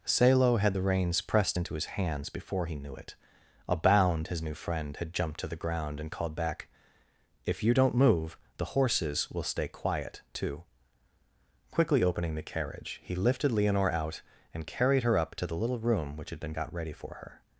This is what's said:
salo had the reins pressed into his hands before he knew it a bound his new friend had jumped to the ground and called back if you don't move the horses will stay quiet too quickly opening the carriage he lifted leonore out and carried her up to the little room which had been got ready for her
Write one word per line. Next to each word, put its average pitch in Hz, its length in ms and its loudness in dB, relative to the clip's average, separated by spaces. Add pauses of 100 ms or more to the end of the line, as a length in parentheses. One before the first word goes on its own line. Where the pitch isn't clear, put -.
salo 127 520 6
had 104 160 4
the 95 100 0
reins 95 380 2
pressed - 380 2
into 87 180 -2
his 78 120 -4
hands 76 440 -2
before - 360 -4
he 80 100 -6
knew 69 180 -8
it - 220 -14 (520)
a 87 80 2
bound 90 520 4
his 80 160 -4
new 78 100 -2
friend 76 440 -4
had 80 140 -6
jumped 80 280 -2
to 85 80 -6
the 78 80 -6
ground 78 440 -4
and 78 120 -6
called 82 220 -4
back 80 340 -4 (760)
if - 180 -2
you 113 120 4
don't 131 200 4
move 101 440 4 (180)
the - 220 -2
horses 85 520 0
will 85 140 -4
stay 76 240 -2
quiet - 540 -4 (100)
too 80 320 -6 (1040)
quickly 151 320 2
opening 87 340 0
the - 180 -8
carriage - 500 -6
he 90 100 -6
lifted 120 380 0
leonore 101 400 2
out 80 300 -4 (320)
and 80 120 -6
carried 131 380 2
her 113 140 4
up - 180 0
to 87 100 -4
the 82 100 -4
little 117 240 -2
room 87 360 0
which 76 140 -8
had 76 100 -8
been 78 140 -6
got 78 200 -4
ready 80 200 -4
for - 240 -10
her - 260 -16 (180)